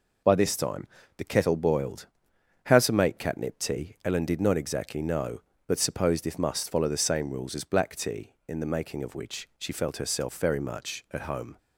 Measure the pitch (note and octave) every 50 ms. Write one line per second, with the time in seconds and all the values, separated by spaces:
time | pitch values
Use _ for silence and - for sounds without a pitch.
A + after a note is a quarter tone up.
0 | _ _ _ _ _ G2 G2 F#2 G2+ F2 - - - B1+ G1+ G1+ - _ - -
1 | - _ _ - - - - G#2 - F2+ E2 D#2+ E2 E2+ D#2 C#2+ C#2 - - -
2 | - _ _ _ _ _ _ _ _ _ _ _ _ - C3 B2 - - A#2 G#2
3 | F#2+ D#2+ - _ - F2 - - A#1 - - _ - - C#2+ B1 D2+ F2+ - _
4 | - F2+ F#2 F2 E2 D#2+ F2 D2+ G2 G#2 F#2 E2 C#2+ - - B1+ G#1+ - - D2+
5 | D#2 E2 E2+ D#2 B1+ A#1+ A#1+ A#1 _ _ _ _ _ - F2+ - - - - -
6 | F#2 E2+ E2+ D#2+ - D#2+ - - E2 D2 C#2 - - - - E2 D#2+ D2+ D2 C#2+
7 | - - E2 D#2 D2 C#2 C2+ B1+ B1+ C2 C2+ D2 - _ - F#2+ - - - -
8 | - - A1 G#1 G#1 - _ _ _ - D#2+ D#2+ D#2 D2+ E2 D#2+ D#2 - - D2
9 | C2+ B1 - C2+ - - - - - _ _ _ - - - - - D2 - -
10 | C#2+ - - - - A#1+ - - - E2 D2+ C#2 C#2 B1+ A#1 G#1+ - - - -
11 | _ _ - - - - C#2 B1+ A#1 A#1 - _ _ _ _